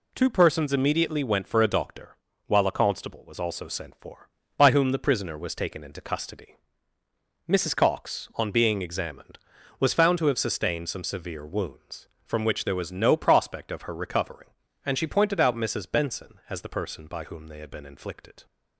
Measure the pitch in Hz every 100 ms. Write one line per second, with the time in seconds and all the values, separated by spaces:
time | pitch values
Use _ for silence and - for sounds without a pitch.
0 | _ - 254 208 170 165 147 135 139 151
1 | 165 151 127 101 95 113 110 92 73 -
2 | - - _ _ _ 104 95 - 107 98
3 | 107 - - 78 87 - 82 - 73 -
4 | - - - _ _ - 139 139 131 131
5 | - 113 92 78 82 - 92 85 73 -
6 | - 90 - - - _ _ _ _ _
7 | _ _ _ _ - 190 - - 139 71
8 | - - - - 110 107 113 104 87 87
9 | 82 67 - - _ - - _ 131 -
10 | 165 175 156 127 - - 98 85 85 95
11 | 87 90 85 78 76 98 85 67 _ -
12 | _ _ _ 113 110 107 - 92 87 92
13 | 113 123 - 139 - 78 - 85 - 82
14 | 92 110 - - - _ _ _ - 135
15 | 156 202 202 175 135 113 110 110 92 127
16 | 147 - - - - 95 - 101 82 -
17 | 78 85 80 82 80 76 76 78 71 71
18 | 101 - - - _ _ _